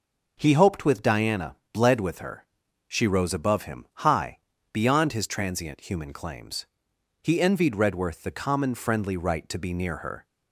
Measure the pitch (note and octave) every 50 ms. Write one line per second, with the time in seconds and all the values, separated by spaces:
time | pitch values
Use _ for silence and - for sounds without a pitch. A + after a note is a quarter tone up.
0 | _ _ _ _ _ _ _ _ - D3+ C#3+ D3 F#3+ G3+ - - - D#3 B2+ A2
1 | - B2 G#2+ G#2+ A2 A2 A2 F#2+ E2 C#2+ - _ _ _ - G#2 A#2 B2 C3 A2+
2 | F#2+ F2 D#2 - - - - - _ _ _ _ _ _ _ _ _ _ - -
3 | B2 G#2 F#2 F#2+ F#2 E2 F#2 E2 D2+ G#2 G#2+ F#2+ - - C2+ B1 - _ _ -
4 | - D#3 C#3 G3 C#2+ B1 - _ _ _ _ _ _ _ - A2 A2 B2 C#3 D3+
5 | D#3+ D3 A#2 A2 - - - - G2+ F#2 F#2 - E2+ D#2 C2+ - - - G2+ E2
6 | D2+ C#2+ C#2 - - E2 C2+ A#1 A1 G#1+ - - - _ _ _ _ _ _ _
7 | _ _ _ _ _ - D#3+ D#3 E3+ F#3+ G3+ E3 F3+ D3 G#2+ F#2+ G#2+ G#2 F2+ F2+
8 | F#2 F2 E2 - - F#2+ - - - C#3 C#3+ C#3 C#3+ C3 A#2+ - - - A2 A2
9 | G2+ G2 F#2+ F2 E2 F2+ E2 D#2+ - _ - F2+ E2 F2+ F2 F2 F#2 F2+ D#2+ -
10 | - - G#1+ - _ _ _ _ _ _